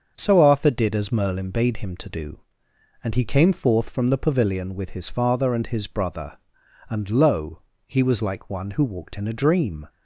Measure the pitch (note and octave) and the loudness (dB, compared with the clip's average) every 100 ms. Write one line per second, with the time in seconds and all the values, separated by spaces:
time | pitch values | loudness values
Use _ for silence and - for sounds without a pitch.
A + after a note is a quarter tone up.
0 | _ - - G3 D3 C#3+ D3+ B2 A2 G#2 | _ -6 2 6 6 6 2 2 0 0
1 | G2+ A2 G2 F#2 F#2+ A2+ A#2+ A2+ G2 F2+ | 0 0 0 -2 -4 0 0 0 -6 -6
2 | - E2 D2+ - _ _ _ _ _ _ | -8 -8 -8 -12 _ _ _ _ _ _
3 | A#2+ B2+ A#2+ C#3 F3 F#3 C3 A2 - - | -2 -2 2 4 4 4 2 2 0 -2
4 | B2 C3+ - C3 G#2+ F#2+ F#2 F#2+ F#2+ - | 0 0 0 2 0 0 -6 -6 -6 -6
5 | - - B2 B2 C3 A#2+ A2 A2+ G2+ - | -6 -2 -2 0 0 -2 -2 -4 -4 -4
6 | F#2 E2+ C#2+ - _ _ _ _ - A2 | -4 -6 -12 -14 _ _ _ _ -8 -6
7 | G2 A#2+ D3+ F#2 D2+ E2 _ _ _ C3 | -2 2 4 2 -6 -14 _ _ _ 0
8 | B2+ A#2 G#2 G2 - F#2+ G2 G2 C3+ F#2 | 0 0 -2 -6 -8 -8 -6 -2 -2 -4
9 | D#2+ G2 G#2 A2+ C#3 F3+ A#2+ D#2 D2+ _ | -10 -8 -6 0 0 2 -2 -6 -12 _